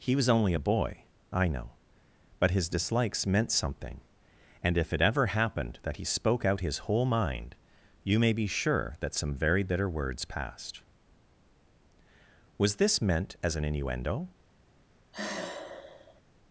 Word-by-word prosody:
He 130 - +2
was 135 -3 +3
only 110 -7 +4
a - - +2
boy, 70 - -1 0.3
I 95 -1 +2
know, 60 -5 -6 0.7
but 90 +1 +4
his 90 -3 +1
dislikes 110 +5 0
meant 105 +4 +2
something, - - -1 0.6
and 85 0 +1
if 85 -1 0
it - - 0
ever 130 +5 +5
happened 110 - -1
that - - -4
he - - -9
spoke 115 +1 +1
out 95 0 +2
his 85 - -3
whole 115 +4 +2
mind, 110 - -1 0.5
you 105 +3 +3
may 115 -1 +5
be 110 -1 -1
sure - - 0
that - - -4
some 75 - -1
very 80 +8 +2
bitter 95 +1 0
words 70 -7 -4
passed." - - -8 1.8
Was 100 0 +3
this 210 +1 +5
meant 95 -3 0
as 85 -2 0
an 75 - -2
innuendo? 70 +3 -3
95 Hz, 145 wpm, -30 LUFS, 80-110 Hz, 1.8 s, ever